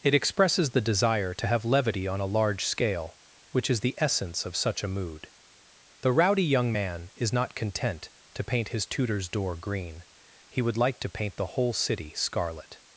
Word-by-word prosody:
It 140 0 +5
expresses 180 -1 +4
the 130 - +3
desire 105 -3 +2
to 115 - -2
have 115 0 +1
levity 115 -6 +2
on 95 +1 -2
a 100 - -1
large 105 -1 +1
scale - - -1 0.3
which 130 +2 +1
is 120 -5 +2
the 125 +3 0
essence 100 - +1
of - - -7
such - - +1
a 105 - -3
mood. 90 -5 -6 0.8
The 130 - +4
rowdy 190 +6 +5
young 125 -7 +3
man 90 -5 -3
is 115 -3 0
not 125 0 0
content 105 -4 -4 0.2
to - - -4
paint 120 -4 -1
his 110 -4 -1
tutor's 105 -8 -2
door 95 -5 -3
green: 90 -3 -7 0.4
he 130 - -1
would 115 -2 0
like 125 +2 +2
to - - -3
paint 105 -3 -5
the 100 +4 -5
whole 125 -2 +2
city 75 -8 -1
scarlet. 80 -3 -3
110 Hz, 190 wpm, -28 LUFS, 95-125 Hz, 0.8 s, It